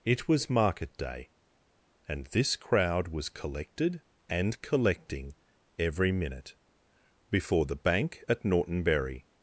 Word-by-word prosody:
It 120 +6 +2
was 155 -4 +3
market 110 -7 +2
day, 60 0 -8 0.8
and 70 -2 -6
this - - +3
crowd 90 0 +2
was 80 -3 -4
collected 150 - -4 0.3
and 95 +7 -1
collecting 70 - 0 0.4
every 85 +3 +2
minute, 80 -9 -4 0.7
before - - +2
the - - -4
bank 90 - +1
at 120 - +1
Norton 90 -2 +2
Bury. 65 -4 +1
85 Hz, 120 wpm, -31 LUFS, 75-110 Hz, 0.8 s, was